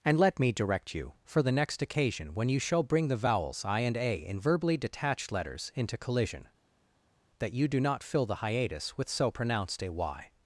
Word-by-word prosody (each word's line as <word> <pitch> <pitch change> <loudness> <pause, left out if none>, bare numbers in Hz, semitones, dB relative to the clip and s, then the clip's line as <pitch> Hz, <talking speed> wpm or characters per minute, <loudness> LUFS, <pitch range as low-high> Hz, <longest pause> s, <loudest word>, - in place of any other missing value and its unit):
And 150 0 +5
let 190 -1 +6
me 125 -2 +5
direct 100 -3 -1
you, - - -7
for 155 -1 +2
the 130 - +2
next 145 +2 +1
occasion 115 - -1
when 110 +6 0
you 135 - +3
shall 170 +5 +3
bring 155 +2 +2
the 130 -5 -1
vowels - - +1
I 100 +3 +1
and 120 -1 +1
A, 120 -1 +1
in 100 0 -7
verbally 165 - +3
detached - - -2
letters, - - -4
into 120 -3 -2
collision, 120 -3 -2 0.9
that - - -3
you 145 +4 +3
do 135 -3 +1
not 140 +1 +1
fill 140 -6 +1
the 105 - -3
hiatus 110 -7 -2
with - - -3
so - - +1
pronounced 115 -6 -2
a 95 - -4
Y. 75 -5 -5
125 Hz, 205 wpm, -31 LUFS, 105-145 Hz, 0.9 s, let